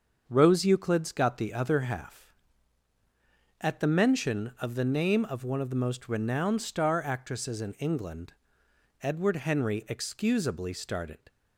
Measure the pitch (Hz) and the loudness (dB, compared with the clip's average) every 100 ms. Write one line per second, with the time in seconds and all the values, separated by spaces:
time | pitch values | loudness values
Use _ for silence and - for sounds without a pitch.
0 | _ _ _ 120 160 180 190 185 180 170 | _ _ _ 6 8 6 4 2 4 0
1 | 160 - 123 - 110 113 127 151 127 92 | 0 0 0 0 -6 -2 0 0 0 -6
2 | 67 - - _ _ _ _ _ _ _ | -8 -20 -20 _ _ _ _ _ _ _
3 | _ _ _ _ _ _ 156 - 151 160 | _ _ _ _ _ _ -4 0 2 4
4 | 233 262 139 107 110 - 123 120 127 143 | 4 4 0 -2 -4 -6 -6 -2 0 2
5 | 175 214 220 135 127 135 131 127 123 123 | 2 2 0 -6 -4 -4 -2 0 0 -2
6 | - 110 110 131 180 220 - - 156 165 | -4 -2 0 0 0 -2 -4 0 0 0
7 | 147 127 - 123 - 110 104 - 147 156 | -2 -6 -6 -8 -6 -6 -6 -4 -2 -2
8 | 92 80 87 _ _ _ _ _ _ _ | -4 -10 -14 _ _ _ _ _ _ _
9 | 135 156 196 165 151 147 117 107 - 117 | -6 0 -2 0 0 0 2 -2 -4 -8
10 | - - 214 240 147 85 90 90 - 92 | -8 -2 0 0 0 -4 -6 -6 -6 -4
11 | 82 - - _ _ | -6 -10 -20 _ _